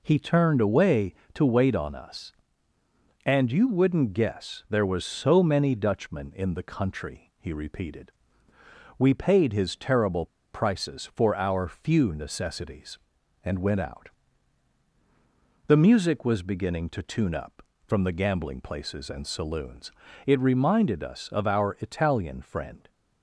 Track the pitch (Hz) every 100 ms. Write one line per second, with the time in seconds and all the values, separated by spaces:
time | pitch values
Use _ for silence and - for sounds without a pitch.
0 | - 151 - 170 165 143 104 120 196 123
1 | 95 - _ - 143 117 131 101 73 67
2 | - - - _ _ _ _ _ _ _
3 | _ _ - 135 127 147 254 180 185 175
4 | 123 92 107 - - - _ 104 98 90
5 | - - 135 180 170 143 143 120 104 98
6 | - 156 - 101 95 85 - - 95 -
7 | 76 65 _ _ - 76 78 - 82 69
8 | - _ _ _ _ _ - - - -
9 | 131 131 - 196 143 101 92 - - 127
10 | 104 85 82 _ _ - 110 92 - 69
11 | - - 110 98 95 95 90 - - 160
12 | 117 78 73 - 87 - 87 - - -
13 | _ _ _ _ 90 92 98 101 82 -
14 | - _ _ _ _ _ _ _ _ _
15 | _ _ _ _ _ _ - 151 175 240
16 | 170 151 123 110 90 95 92 85 85 -
17 | - - 101 78 - - _ _ _ 107
18 | 92 85 101 92 78 65 - 76 - 71
19 | 71 69 71 - 80 80 65 64 - _
20 | - - - 135 131 127 143 220 185 85
21 | 67 - - - 104 101 101 - - -
22 | 156 127 82 65 - - 73 - _ _
23 | _ _